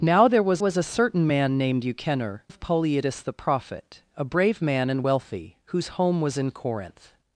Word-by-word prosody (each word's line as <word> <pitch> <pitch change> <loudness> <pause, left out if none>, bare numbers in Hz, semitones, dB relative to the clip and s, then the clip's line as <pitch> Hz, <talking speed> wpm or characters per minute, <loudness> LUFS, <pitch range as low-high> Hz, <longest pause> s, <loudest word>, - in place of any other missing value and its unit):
Now 180 +8 +8
there 245 -3 +5
was 190 -1 +1
was 195 -2 0
a 175 - +3
certain 180 -1 +1
man 140 -2 +2
named 130 -2 0
Euchenor, 125 -4 -4
of 190 +3 -23
Polyidus 145 - 0
the - - -5
prophet, - - -5
a - - -4
brave 180 - +1
man 135 -4 +1
and 135 0 -2
wealthy, 125 -10 -2
whose 175 -2 -4
home 180 -2 +2
was 145 -3 -1
in 135 -1 -2
Corinth. 110 -10 -9
145 Hz, 190 wpm, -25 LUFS, 130-180 Hz, -, Now